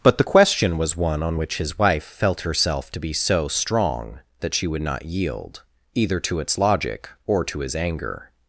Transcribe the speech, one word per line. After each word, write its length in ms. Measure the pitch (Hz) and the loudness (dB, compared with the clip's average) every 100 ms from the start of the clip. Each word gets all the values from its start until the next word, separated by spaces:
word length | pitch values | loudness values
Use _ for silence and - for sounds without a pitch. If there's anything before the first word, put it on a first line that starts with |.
But 140 | 127 - | 4 4
the 60 | |
question 560 | - 196 196 - 95 80 | 4 6 6 4 0 0
was 180 | 80 | -2
one 280 | 85 82 76 | 0 0 0
on 160 | 80 82 | -2 -2
which 220 | 80 - | -4 -4
his 200 | 78 - | -6 2
wife 260 | 104 78 | 2 2
felt 380 | - - 101 87 | -4 0 0 0
herself 480 | 85 80 87 71 - | -4 0 0 -2 -6
to 80 | 85 | -8
be 120 | 80 | -6
so 360 | 76 - 92 76 | -2 2 2 0
strong 720 | - - 113 92 60 55 60 _ _ | -2 0 0 0 -2 -8 -14 _ _
that 120 | 82 | -4
she 140 | - 87 | -2 -2
would 160 | 78 | -2
not 240 | 76 67 80 | -2 -4 -4
yield, 560 | 90 85 53 50 - _ _ _ | -2 -2 -4 -10 -18 _ _ _
either 260 | - 110 90 | 0 0 0
to 180 | - 85 | -2 -4
its 200 | 71 - | -2 0
logic 520 | 101 95 62 53 - - | 2 2 0 -6 -14 -12
or 200 | - 98 | -2 0
to 140 | - 73 | 0 -4
his 160 | 67 | -4
anger. 560 | 78 85 80 60 50 - _ | -2 -2 -4 -6 -10 -14 _